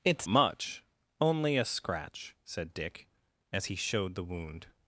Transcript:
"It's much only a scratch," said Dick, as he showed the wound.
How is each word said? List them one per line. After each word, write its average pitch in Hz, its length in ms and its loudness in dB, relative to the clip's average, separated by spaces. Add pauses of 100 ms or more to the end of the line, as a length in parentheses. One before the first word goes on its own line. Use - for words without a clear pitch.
"It's 175 240 2
much 110 560 4 (380)
only 156 360 4
a 120 80 4
scratch," - 760 -6
said 82 300 -6
Dick, - 360 -8 (440)
as 98 140 -2
he 98 80 -6
showed 95 400 -2
the 92 80 -6
wound. 85 440 -8 (200)